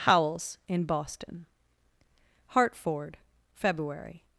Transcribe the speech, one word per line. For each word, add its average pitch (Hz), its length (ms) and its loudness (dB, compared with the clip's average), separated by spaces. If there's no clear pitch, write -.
Howells, 165 520 2
in 175 160 0
Boston: 160 600 -6
HARTFORD, 156 640 0
February. 156 720 -4